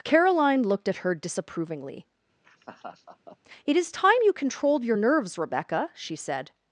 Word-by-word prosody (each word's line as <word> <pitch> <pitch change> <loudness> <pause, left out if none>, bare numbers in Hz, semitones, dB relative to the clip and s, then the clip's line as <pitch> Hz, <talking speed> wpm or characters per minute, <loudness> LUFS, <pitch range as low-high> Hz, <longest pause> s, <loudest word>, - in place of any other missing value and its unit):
Caroline 305 -5 +4
looked 200 -1 -2
at 195 - -1
her 180 0 -1
disapprovingly. 165 -4 -8 1.6
"It 290 +3 +2
is 350 -1 +1
time 400 +4 +5
you 410 - +6
controlled 285 -3 -1
your 230 -1 +1
nerves, 220 - +1
Rebecca," 165 - -3
she 160 - -9
said. 150 - -7
240 Hz, 135 wpm, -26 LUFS, -, 1.6 s, you